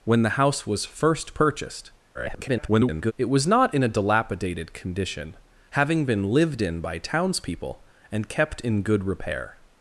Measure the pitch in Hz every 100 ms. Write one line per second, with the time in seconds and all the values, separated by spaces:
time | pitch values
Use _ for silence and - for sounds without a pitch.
0 | - 117 110 127 143 139 - 101 - -
1 | 156 156 - - 156 - - - - -
2 | _ - - - - 117 - 107 127 80
3 | 110 - 120 139 147 233 262 139 123 110
4 | 101 107 113 92 95 82 82 - 92 90
5 | 92 - 78 - _ _ _ - 143 165
6 | 135 104 98 131 165 127 92 85 82 82
7 | - 160 190 180 - 80 67 - - _
8 | - 107 110 - 156 - 123 104 95 104
9 | 95 90 - 67 58 - - _